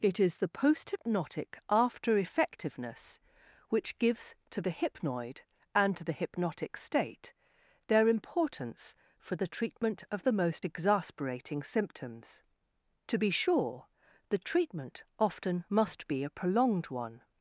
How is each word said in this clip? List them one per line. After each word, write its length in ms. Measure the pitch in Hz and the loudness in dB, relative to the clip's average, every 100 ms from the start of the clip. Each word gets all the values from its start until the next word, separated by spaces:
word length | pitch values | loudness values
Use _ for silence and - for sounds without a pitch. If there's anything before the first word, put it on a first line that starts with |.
It 180 | 202 180 | 2 4
is 180 | 185 - | 2 2
the 100 | 180 | -4
post 420 | - 277 311 - | 2 2 2 -2
hypnotic 680 | 392 233 214 143 - - - - | -6 0 0 0 -6 -8 -12 2
after 480 | 214 240 - - 214 | 4 4 0 2 2
effectiveness 1000 | 180 - - - 147 - 123 110 - - _ _ - _ _ | 2 0 0 -2 -8 -6 -10 -10 -14 -16 _ _ -20 _ _
which 300 | 220 - - | -2 -2 0
gives 360 | 233 233 - - _ | 0 0 -8 -14 _
to 100 | - | -4
the 120 | 180 | -4
hypnoid 720 | - 339 - 156 123 120 - _ _ _ | -2 -4 -2 -2 -2 -6 -12 _ _ _
and 200 | 208 202 | 2 2
to 80 | 180 | 0
the 80 | 165 | -4
hypnotic 640 | 160 175 - 175 - - | -4 -4 -2 -2 -2 -8
state 580 | - - 285 131 - - _ _ _ _ _ - | -8 -2 0 0 -8 -18 _ _ _ _ _ 2
their 200 | 220 220 | 4 6
importance 880 | 226 - - 320 - - - - - _ _ | 2 0 0 0 -2 -8 -8 -14 -14 _ _
for 160 | - | -8
the 100 | 170 | -4
treatment 580 | 185 - 226 _ 226 190 - | -4 -2 -6 _ -4 -4 -6
of 140 | 196 | -2
the 80 | 262 | 2
most 340 | 208 170 - | 4 2 0
exasperating 1000 | 160 - 170 208 - - 139 123 - 147 | -6 0 2 2 0 -4 -4 -4 -4 -6
symptoms. 800 | - 220 214 - 127 113 - - _ _ _ _ _ _ - | -2 -2 -2 -6 -12 -12 -16 -18 _ _ _ _ _ _ -2
To 100 | 208 | 2
be 120 | 208 | 2
sure, 580 | 165 - 330 131 123 - _ _ _ _ | 2 2 2 2 -4 -16 _ _ _ _
the 80 | 202 | -4
treatment 680 | - 349 339 170 127 - - - | 0 0 0 -4 -8 -12 -18 0
often 460 | 214 - 190 180 - | 0 0 -2 -2 0
must 400 | 208 214 - - | 2 2 -2 -4
be 160 | 135 | -4
a 60 | 143 | -4
prolonged 640 | - 180 208 254 190 - | -4 0 2 4 2 -2
one. 320 | 127 117 120 _ _ | -6 -8 -10 _ _